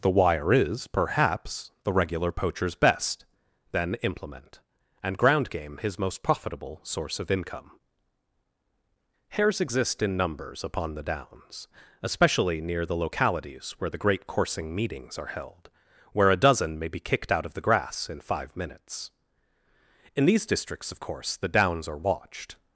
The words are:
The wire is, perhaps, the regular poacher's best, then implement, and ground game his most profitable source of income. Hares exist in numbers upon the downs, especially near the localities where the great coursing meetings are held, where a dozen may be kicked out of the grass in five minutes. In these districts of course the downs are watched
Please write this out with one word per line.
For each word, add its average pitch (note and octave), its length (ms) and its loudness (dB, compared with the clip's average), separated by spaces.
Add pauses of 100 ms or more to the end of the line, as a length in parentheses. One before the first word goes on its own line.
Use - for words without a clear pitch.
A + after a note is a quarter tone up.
The G2 80 4
wire F2+ 420 6
is, A2+ 360 2
perhaps, - 840 0 (120)
the G2 100 -2
regular E2+ 380 2
poacher's F2 420 -2
best, - 520 2 (460)
then F2 300 0
implement, D2 580 -8 (440)
and F#2+ 140 -4
ground C#3 340 2
game D2 280 -8
his G#2 200 -4
most F#2+ 240 -4
profitable D2 580 -4
source - 380 -6
of F2 100 -6
income. - 420 -2 (1600)
Hares G#3 320 2
exist B2 400 0
in G2 160 0
numbers D2 460 -2
upon D#2+ 320 -4
the D2+ 80 -8
downs, - 640 -8 (340)
especially F#2 600 2
near E2+ 240 -2
the E2+ 100 -2
localities E2 840 -2
where - 140 -4
the - 80 -10
great G2+ 260 2
coursing E2 500 -2
meetings E2+ 440 -4
are D2 80 -8
held, - 420 -12 (440)
where G2 180 6
a F#2 60 6
dozen F2+ 420 4
may E2 80 -4
be D#2+ 120 -6
kicked - 320 -2
out E2 140 2
of D#2 80 -10
the - 80 -6
grass - 480 0
in D2+ 120 -10
five D2+ 360 -6
minutes. - 540 -10 (1040)
In C#3 100 4
these G#3 220 4
districts - 440 -4
of - 80 -14
course - 380 -8
the G2 100 -4
downs E2+ 400 2
are D2+ 100 -6
watched - 580 -4 (200)